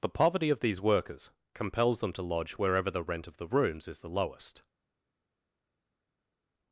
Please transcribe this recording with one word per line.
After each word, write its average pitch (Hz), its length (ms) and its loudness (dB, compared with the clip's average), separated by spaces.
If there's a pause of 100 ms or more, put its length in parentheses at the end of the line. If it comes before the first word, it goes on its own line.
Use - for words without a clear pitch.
The 87 80 -2
poverty 165 400 2
of 143 120 2
these 101 200 2
workers 101 480 2 (240)
compels 113 460 0
them 95 140 -2
to 92 100 -6
lodge 85 300 -2
wherever 95 380 2
the 92 140 -2
rent 82 240 -4
of 82 100 -18
the 82 120 -8
rooms 98 400 0
is 80 120 -12
the 82 80 -12
lowest. 87 540 -4 (2000)